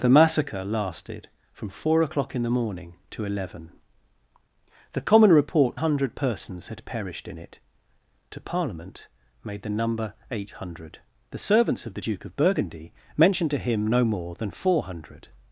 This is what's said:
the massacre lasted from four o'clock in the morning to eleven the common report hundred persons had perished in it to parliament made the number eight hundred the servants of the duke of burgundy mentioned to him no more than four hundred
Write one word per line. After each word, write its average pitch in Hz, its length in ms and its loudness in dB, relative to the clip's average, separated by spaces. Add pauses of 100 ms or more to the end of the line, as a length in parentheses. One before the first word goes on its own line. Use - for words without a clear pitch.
the 123 80 4
massacre 143 540 4
lasted 98 640 -6 (260)
from 107 160 -8
four 160 320 0
o'clock 147 320 -2
in 123 80 -2
the 120 80 0
morning 101 460 -4 (160)
to - 120 -6
eleven 98 460 -6 (1200)
the - 140 -4
common 214 240 8
report 147 440 4
hundred 139 400 0
persons 101 540 -4
had 110 180 -10
perished 98 400 -8
in 80 100 -10
it - 220 -16 (720)
to - 80 -12
parliament 98 680 -6 (360)
made 104 180 -8
the 104 80 -4
number 113 420 -2 (180)
eight 104 300 -8
hundred 85 380 -10 (320)
the - 80 -8
servants 202 480 2
of 95 80 -10
the 101 80 -6
duke - 240 -4
of - 100 -10
burgundy 107 560 0 (240)
mentioned 170 360 4
to 143 60 0
him 107 300 0
no 123 160 4
more 87 320 -2
than 104 160 -4
four 175 320 0
hundred 78 460 -12 (220)